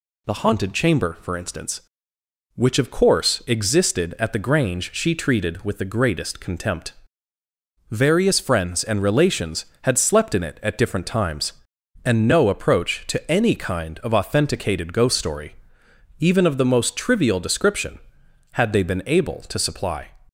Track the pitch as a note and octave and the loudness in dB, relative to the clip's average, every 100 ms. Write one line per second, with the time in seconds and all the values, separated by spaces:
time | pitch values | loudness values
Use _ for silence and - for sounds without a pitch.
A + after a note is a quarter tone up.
0 | _ _ - G#2 D#3 - G2 - E3 D3+ | _ _ -8 -2 0 0 -2 0 2 2
1 | F2+ - - F2 F2 - - - _ _ | 0 -6 -8 -8 -8 -10 -10 -12 _ _
2 | _ _ _ _ _ - B2 - B2 - | _ _ _ _ _ 0 2 2 -2 2
3 | A#3+ F#2+ - - - A2+ G2+ D#3 F#3 - | 4 4 2 -2 -2 -2 2 2 2 -2
4 | E2+ - A2 G#2+ G2+ D3+ A2 F2+ - - | -4 -4 -4 -2 0 0 0 -2 -6 -4
5 | E3 E3 - A#2 F2 F2 G2+ G2+ F#2+ G#2+ | -2 -2 0 2 0 -4 -8 -6 -4 0
6 | B2+ F2 D2+ - - E2+ A2+ F2+ - - | 0 0 -6 -10 -8 -4 -4 -4 -8 -18
7 | _ _ _ _ _ _ _ _ _ A2 | _ _ _ _ _ _ _ _ _ 0
8 | C#3+ E3 F#3+ - - A#2 F2+ F2+ - G#2 | 2 4 2 0 2 0 0 -4 -4 0
9 | G2 A2+ F#3 - D#2+ D#2+ - _ C3 B2 | 2 4 2 0 -6 -8 -12 _ -2 0
10 | - A3 A3 G2 E2 - G#2+ - A2+ G2 | 2 2 2 -2 -4 -6 -6 -2 -2 -2
11 | F2 A2 F2+ D2 - - _ _ _ - | -4 -2 -2 -4 -8 -8 _ _ _ -6
12 | - A#2 A2 E3 A2 F2+ - G#2 E2+ - | 0 2 4 4 4 2 2 2 0 -8
13 | - - - F3 A#3 - - F2 D#2+ D#2 | -6 -8 0 2 2 0 -4 -6 -6 -8
14 | A#2+ A2 - D3 D3 B2 - F#2 E2 G2 | 0 0 2 2 2 0 -2 -2 -2 0
15 | B2 - F2 D2 D2+ - - _ _ _ | 2 2 -4 -8 -12 -18 -20 _ _ _
16 | _ - E3 F#3 F3 C3+ B2+ B2 A#2 - | _ 0 2 4 2 2 2 4 0 -4
17 | - B3 B2+ F#2 F2 - G3+ - - - | -2 2 2 0 -2 0 0 0 -8 -10
18 | - _ _ _ _ - A#2 G#2 F2 F#2 | -20 _ _ _ _ -2 2 2 0 -2
19 | A2+ E3+ C#3+ - - F#2 F2 - F#2 D2 | 0 0 0 -8 -10 -6 -6 -4 -6 -6
20 | C2+ - - | -10 -20 -20